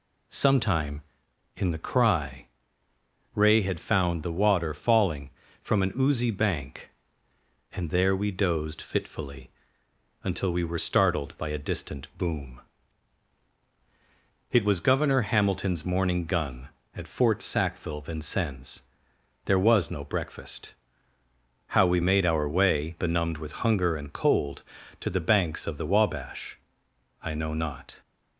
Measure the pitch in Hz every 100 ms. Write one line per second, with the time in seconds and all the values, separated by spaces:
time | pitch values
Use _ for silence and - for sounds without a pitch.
0 | _ _ _ - 139 135 107 82 73 73
1 | - _ _ _ _ - 95 80 - 127
2 | 117 85 69 65 - _ _ _ _ _
3 | _ _ _ - 104 110 95 85 - 101
4 | 90 85 85 85 104 92 78 78 - 113
5 | 98 73 69 _ _ _ - 104 95 139
6 | 135 123 120 95 104 78 67 - - _
7 | _ _ _ _ _ _ _ - 85 90
8 | 95 98 104 92 95 80 78 - - -
9 | - - 71 69 65 _ _ _ _ _
10 | _ _ 98 87 95 87 85 82 - 110
11 | 95 78 69 - 78 76 73 87 - 71
12 | - - 87 78 67 64 _ _ _ _
13 | _ _ _ _ _ _ _ _ _ _
14 | _ _ _ _ _ 123 101 95 - 135
15 | 147 135 104 110 101 92 98 87 92 92
16 | 92 90 82 87 73 64 67 _ _ -
17 | 80 - 123 107 - 117 92 - 85 76
18 | 73 80 76 - 80 65 65 - _ _
19 | _ _ _ _ - 95 101 110 80 78
20 | 71 87 80 - 67 - - _ _ _
21 | _ _ _ _ _ _ _ 113 92 90
22 | 87 98 90 80 76 85 95 76 78 -
23 | 85 85 82 78 76 - 113 104 87 80
24 | 73 - 151 104 71 69 - - - -
25 | - 90 82 104 85 80 - 76 78 101
26 | 101 73 67 - - - _ _ _ _
27 | _ _ 80 78 80 78 80 69 - -
28 | _ _ _